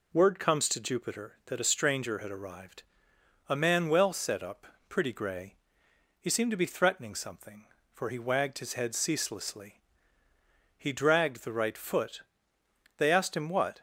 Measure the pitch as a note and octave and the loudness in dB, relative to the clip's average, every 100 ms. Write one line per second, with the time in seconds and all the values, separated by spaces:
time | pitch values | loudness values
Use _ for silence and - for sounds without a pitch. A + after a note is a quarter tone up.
0 | _ D#3+ F#3+ F#3+ - D3+ - - A2 B2 | _ 6 6 6 2 2 0 -2 -2 -4
1 | - G#2 G#2 - - B2+ A#2+ - D3 C3+ | -4 -10 -12 -16 -10 -4 0 2 2 0
2 | A#2+ G#2 G#2 G2 G2 F2+ F#2+ - _ _ | -2 -4 -6 -10 -10 -14 -18 -20 _ _
3 | _ _ _ _ - C#3+ E3 F3 E3 D#3+ | _ _ _ _ -4 0 4 4 4 4
4 | G3 E3+ - G2 F2+ G2+ - _ _ - | 4 2 -2 -4 -4 -12 -18 _ _ -2
5 | C#3+ - G2+ F#2 G2 _ _ _ _ _ | -2 -2 -6 -6 -10 _ _ _ _ _
6 | _ _ F3 - A#3+ G#3 F3 - F3+ - | _ _ -4 0 0 0 -2 4 2 2
7 | A#2 G2 G#2+ F2+ - G#2 - _ _ - | -10 -10 -10 -14 -20 -20 -20 _ _ -8
8 | A#2+ A#2+ A#2+ B2+ C#3+ - B2 - A#2+ A2+ | -6 -4 0 0 0 -4 -8 -4 -4 -2
9 | - D3+ - G#2 - A2 G2+ _ _ _ | -2 -2 -4 -6 -10 -12 -18 _ _ _
10 | _ _ _ _ _ _ _ _ D3 B2+ | _ _ _ _ _ _ _ _ -6 0
11 | C#3+ E3 D#3 A#2+ C3 A2+ A2 - - F3 | 4 4 2 -4 -6 -2 -2 -2 -2 -2
12 | A2+ - _ _ _ _ _ _ _ _ | -2 -10 _ _ _ _ _ _ _ _
13 | D3 F3+ F3+ E3 D3+ F#3 F3 - | 4 4 2 -6 -2 0 -2 -2